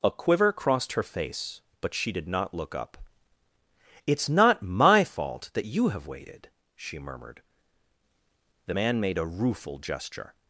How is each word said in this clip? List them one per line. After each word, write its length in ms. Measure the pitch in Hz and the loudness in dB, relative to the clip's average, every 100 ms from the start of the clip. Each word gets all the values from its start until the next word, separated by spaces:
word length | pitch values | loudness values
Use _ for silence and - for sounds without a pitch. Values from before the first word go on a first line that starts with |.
A 80 | - | 2
quiver 400 | - - 175 208 | 0 2 4 4
crossed 420 | - 143 131 - | 2 0 0 0
her 100 | - | -4
face, 580 | - - 69 - - - _ _ | -4 -6 -6 -6 -10 -12 _ _
but 140 | 92 | -6
she 180 | - 117 | -4 -4
did 160 | 92 80 | -6 -4
not 260 | 92 98 | -4 -4
look 220 | 85 76 | -6 -6
up. 220 | 73 58 - - _ _ _ _ _ _ _ _ - - | -8 -8 -14 -20 _ _ _ _ _ _ _ _ -8 -2
"It's 220 | 147 - | 0 2
not 340 | 160 220 208 | 6 6 6
my 400 | 92 92 156 214 | -2 6 8 8
fault 480 | 180 - 71 64 - | 4 -2 -6 -6 -6
that 120 | - | -6
you 240 | 107 151 240 | -4 0 0
have 180 | 98 69 | 0 -8
waited," 440 | 67 - - - _ _ _ | -12 -14 -18 -20 _ _ _
she 220 | - 76 | -12 -10
murmured. 440 | 69 64 - - _ _ _ _ _ _ _ _ _ _ _ _ - | -10 -12 -14 -18 _ _ _ _ _ _ _ _ _ _ _ _ -6
The 60 | |
man 280 | 90 110 120 | -2 0 0
made 180 | 98 87 | 0 0
a 80 | 82 | -4
rueful 540 | 87 123 107 78 71 | 0 0 0 -8 -10
gesture. 560 | 69 69 - - - _ | -6 -6 -8 -12 -14 _